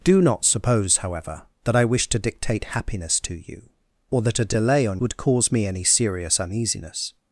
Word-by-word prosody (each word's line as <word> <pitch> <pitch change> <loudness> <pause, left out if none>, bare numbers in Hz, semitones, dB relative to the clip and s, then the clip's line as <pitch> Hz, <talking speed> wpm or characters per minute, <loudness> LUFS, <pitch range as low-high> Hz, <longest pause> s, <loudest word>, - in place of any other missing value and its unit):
Do 185 +2 +6
not 170 -4 +2
suppose, 110 -5 +4
however, 85 -4 -9 0.2
that 120 - 0
I 120 0 +5
wish 125 +1 0
to - - +1
dictate 110 0 -5
happiness 85 -6 -2
to 90 - -8
you 85 - -18 0.4
or 130 -2 0
that 120 -1 -1
a 120 - +1
delay 120 +6 +1
on 95 -4 -5
would 125 - -3
cause 125 -7 +2
me 115 -4 0
any 95 -2 -7
serious 90 -6 +3
uneasiness. 100 +3 -4
110 Hz, 190 wpm, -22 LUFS, 95-120 Hz, 0.4 s, Do